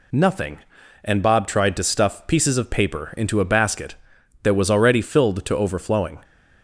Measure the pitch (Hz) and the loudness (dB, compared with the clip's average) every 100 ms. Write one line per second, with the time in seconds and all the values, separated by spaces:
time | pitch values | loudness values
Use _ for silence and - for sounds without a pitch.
0 | _ 127 185 - 71 73 _ - - - | _ 0 0 0 -10 -10 _ -20 -20 -12
1 | - 104 107 113 98 107 101 95 92 - | -2 0 2 2 0 0 0 0 -4 0
2 | 101 - - 160 143 127 113 - 98 78 | 0 -2 -2 0 2 -2 -2 -2 -2 -4
3 | 76 - 110 107 90 110 107 - 76 - | -12 -6 -2 -2 2 2 2 -2 -10 -16
4 | - _ _ _ 107 98 95 104 120 123 | -20 _ _ _ 0 2 2 4 4 2
5 | - 156 120 92 - 95 101 90 - 107 | 2 2 2 -2 -4 -2 -2 -4 -2 -2
6 | 85 80 - _ _ _ | -2 -8 -20 _ _ _